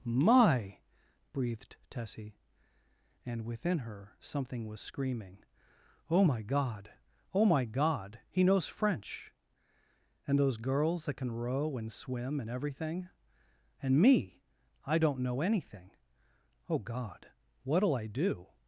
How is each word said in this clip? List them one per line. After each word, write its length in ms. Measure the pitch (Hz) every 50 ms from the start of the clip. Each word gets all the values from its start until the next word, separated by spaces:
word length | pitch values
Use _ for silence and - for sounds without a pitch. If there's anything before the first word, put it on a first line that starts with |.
| _
"My!" 760 | 120 117 123 151 202 247 262 233 175 135 120 104 98 101 _ _ _ _ _ _ _ _ _ _ _ -
breathed 420 | 135 127 120 113 110 - _ - _ _ _
Tessie. 460 | - 127 117 110 - - 107 107 - _ _ _ _ _ _ _ _ _ _ _ _ _ _ _ _ _ _
And 200 | 120 120 113 110
within 340 | 113 117 - - 170 185 151
her 380 | 117 117 107 101 98 101 _ _
something 460 | - - - 143 131 - 131 120 113
was 140 | 107 107 107
screaming: 640 | - - - - 135 131 127 113 101 92 92 - _ _ _ _ _ _ _ _ _ _ _ _ _ -
Oh, 140 | 160 185
my 200 | 196 165 127 113
God! 480 | 104 101 135 143 139 123 110 98 101 - - _ _ _ _ _ _ _
Oh, 120 | - 190 220
my 200 | 208 165 135 127
God! 560 | 110 107 131 147 165 151 110 95 98 104 - _ _
He 140 | _ 185 185
knows 220 | 180 190 190 -
French. 680 | - - - 208 208 180 104 - - - - - - _ _ _ _ _ _ _ _ _ _ _ _ _ _ _ _ _ _ _
And 120 | - 139 143
those 180 | 143 139 120
girls 500 | 110 113 131 131 143 151 160 175 170 -
that 100 | - 135
can 140 | - 135 120
row 440 | 113 117 120 123 131 139 147 156 143
and 160 | 120 110 110
swim 480 | - - - 127 127 120 120 131 147 143
and 100 | 113 110
everything. 580 | 120 127 139 147 135 - 160 156 165 180 180 175 _ _ _ _ _ _ _ _ _ _ _ _ _ _
And 180 | - 131 131 147
me, 420 | 185 262 269 165 113 90 - _ _ _ _ _ _ _ _ _ _
I 120 | 135 156 165
don't 220 | 160 151 135 127
know 200 | 127 127 123 131
anything. 500 | 156 196 226 190 - - - 95 87 92 _ _ _ _ _ _ _ _ _ _ _ _ _ _ _ -
Oh, 100 | - 127
God, 500 | 98 - 117 127 120 104 - - - - _ _ _ _ _ _
what'll 320 | _ 127 147 185 208 185 139
I 120 | 117 110
do? 420 | 110 101 127 165 196 135 90 90 - _ _ _